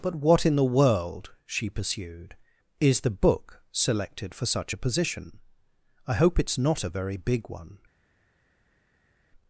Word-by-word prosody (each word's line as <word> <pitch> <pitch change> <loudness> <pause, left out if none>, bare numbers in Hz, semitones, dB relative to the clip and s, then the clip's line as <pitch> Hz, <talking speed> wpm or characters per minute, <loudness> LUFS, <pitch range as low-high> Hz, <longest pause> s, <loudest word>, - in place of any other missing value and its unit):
"But 185 -2 -3
what 160 +3 +4
in 160 -3 +4
the 140 - +3
world," 125 -10 +2
she 105 - -4
pursued, 90 -4 -7 0.4
"is 140 -4 +4
the 130 - 0
book 95 - 0
selected - - -1
for - - -6
such - - -1
a - - -5
position? 155 +6 -3 0.7
I - - -1
hope 170 0 +4
it's 145 - -1
not 145 0 +1
a 90 - -4
very 95 +2 -6
big 125 +4 -3
one." 90 +4 -15
125 Hz, 145 wpm, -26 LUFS, 95-150 Hz, 0.7 s, what